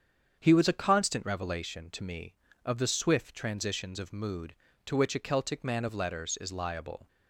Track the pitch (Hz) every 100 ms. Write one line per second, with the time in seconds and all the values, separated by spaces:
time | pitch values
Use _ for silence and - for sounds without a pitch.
0 | _ _ _ _ 165 165 165 - - 202
1 | 202 120 - 95 90 85 85 90 82 -
2 | 92 85 - _ _ _ - 120 127 -
3 | - 151 - - 117 104 104 95 92 92
4 | 95 101 107 90 82 - _ _ - 139
5 | 135 139 - 139 - 143 131 117 117 104
6 | 90 82 82 - 92 90 87 82 78 85
7 | - _